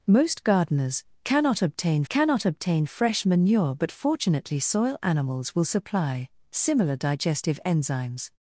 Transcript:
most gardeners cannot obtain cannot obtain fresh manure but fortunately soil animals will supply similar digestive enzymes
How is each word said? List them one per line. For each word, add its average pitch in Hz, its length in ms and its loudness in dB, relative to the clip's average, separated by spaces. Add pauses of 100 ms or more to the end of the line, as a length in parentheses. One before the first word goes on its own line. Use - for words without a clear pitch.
most 262 360 4
gardeners 151 600 0 (200)
cannot 277 360 2
obtain 156 480 0
cannot 294 340 0
obtain 160 420 0
fresh 226 400 -2
manure 180 500 4
but 160 160 -2
fortunately 175 680 -2
soil 233 440 -2
animals 135 520 -2
will 170 100 2
supply 147 640 -4 (220)
similar 190 460 0
digestive 143 680 -2
enzymes 135 680 -2 (180)